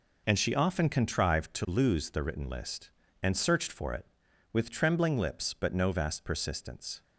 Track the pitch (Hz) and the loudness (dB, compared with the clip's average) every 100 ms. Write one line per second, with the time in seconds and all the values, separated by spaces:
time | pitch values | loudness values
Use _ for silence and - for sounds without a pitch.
0 | _ _ - 104 - 139 165 - 160 - | _ _ 0 2 2 2 0 2 2 2
1 | 113 - 92 80 - - 95 92 135 82 | 0 2 4 4 0 -6 -2 2 4 2
2 | - - 73 71 67 62 - - - _ | 0 -4 -4 -4 -6 -6 -8 -12 -14 _
3 | _ _ 95 95 - 170 - - 67 60 | _ _ -2 0 2 2 0 -6 -6 -6
4 | - _ _ _ _ 113 113 - 160 170 | -10 _ _ _ _ -2 -2 0 0 2
5 | 170 135 80 - - - 95 92 92 87 | 2 2 -2 -2 -10 -4 -2 2 0 0
6 | 76 - - 78 - - - 60 - - | -2 -4 -6 -4 -4 -6 -10 -14 -14 -14
7 | _ | _